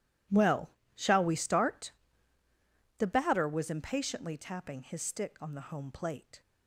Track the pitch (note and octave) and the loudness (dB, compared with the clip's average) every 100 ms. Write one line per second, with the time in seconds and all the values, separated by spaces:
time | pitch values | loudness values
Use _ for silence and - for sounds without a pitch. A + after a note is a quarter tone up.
0 | _ _ _ G3 G3+ C#3+ - _ _ - | _ _ _ 6 6 4 -2 _ _ -4
1 | - G3 E3+ E3 - F3 B3 - - _ | 4 4 4 0 2 2 2 -2 -16 _
2 | _ _ _ _ _ _ _ _ _ _ | _ _ _ _ _ _ _ _ _ _
3 | G#3 B3+ E4 G#3 D3 D#3+ D#3 D#3 - C#4 | 0 2 2 2 2 0 -2 -6 -4 -4
4 | C4 - E3+ D3+ - F#3 - C3+ B2+ E3 | -4 -6 -8 -8 -8 -10 -8 -12 -10 -8
5 | - - G3+ _ D3+ C#3+ - D#3 C#3 - | -6 -6 -8 _ -10 -10 -10 -10 -10 -6
6 | E3+ C#3 _ - _ _ | -6 -6 _ -20 _ _